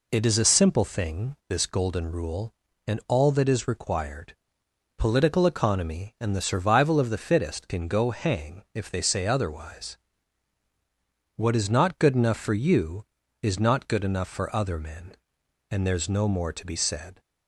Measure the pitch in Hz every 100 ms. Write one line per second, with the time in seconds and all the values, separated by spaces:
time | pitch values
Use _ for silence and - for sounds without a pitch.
0 | _ 117 113 107 110 - 196 123 101 -
1 | 82 80 120 143 _ 90 - 98 92 90
2 | 82 85 82 87 113 _ _ _ - 107
3 | - 123 143 139 135 127 - 113 - 82
4 | 76 71 - - _ _ _ _ _ -
5 | 113 120 156 185 180 - 113 98 82 80
6 | 101 _ 107 98 - 98 98 117 147 156
7 | 123 110 - 170 92 - - 90 85 101
8 | 120 - 170 95 76 90 _ 110 - 90
9 | - 104 92 135 90 76 78 - - -
10 | _ _ _ _ _ _ _ _ _ _
11 | _ _ _ - 113 117 101 120 180 -
12 | 151 127 117 107 - 104 151 156 82 95
13 | - _ _ _ 113 92 113 131 - 107
14 | 98 95 92 - 92 110 95 82 78 78
15 | 90 - _ _ _ _ _ 101 92 90
16 | 90 101 104 95 82 - 87 82 - 80
17 | 87 - _ _